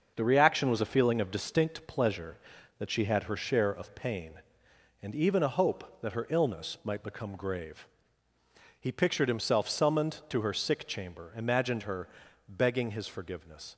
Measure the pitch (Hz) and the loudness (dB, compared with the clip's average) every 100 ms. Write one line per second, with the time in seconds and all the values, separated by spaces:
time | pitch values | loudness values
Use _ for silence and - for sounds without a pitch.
0 | _ - 113 135 156 - 135 110 107 135 | _ -2 4 6 6 6 0 2 2 4
1 | 120 117 92 101 - 165 160 - - - | 4 4 0 -2 0 2 2 -2 -8 2
2 | 117 95 82 - - - - _ 104 - | 2 0 -10 -14 -20 -20 -20 _ -4 0
3 | 104 107 95 101 - 123 101 92 - - | 2 2 0 -6 0 2 2 0 -10 -8
4 | 127 101 80 82 _ _ _ _ _ _ | -6 -6 -8 -18 _ _ _ _ _ _
5 | 101 147 175 190 143 147 175 95 - - | -10 0 2 2 0 2 2 0 -10 -8
6 | 113 113 113 165 147 82 - - 110 104 | -6 -4 -2 0 0 -2 -10 -8 -6 -6
7 | 107 - 107 98 98 92 80 78 - _ | -8 -10 -10 -6 -4 -4 -8 -14 -20 _
8 | _ _ _ _ _ _ - _ 131 - | _ _ _ _ _ _ -20 _ -8 0
9 | 180 - 131 113 - 113 - - 151 156 | 0 2 0 0 2 2 2 2 2 4
10 | 156 - - 123 107 98 - 147 - - | -2 -6 -4 -2 0 -2 -2 -2 -2 -10
11 | 92 82 85 113 117 123 127 117 101 92 | -10 -14 -14 -6 0 2 2 -2 -4 -6
12 | 87 - - _ - 95 123 123 117 107 | -8 -16 -20 _ -20 0 0 2 -4 -4
13 | 101 - 87 90 82 76 - | -8 -10 -10 -12 -12 -18 -18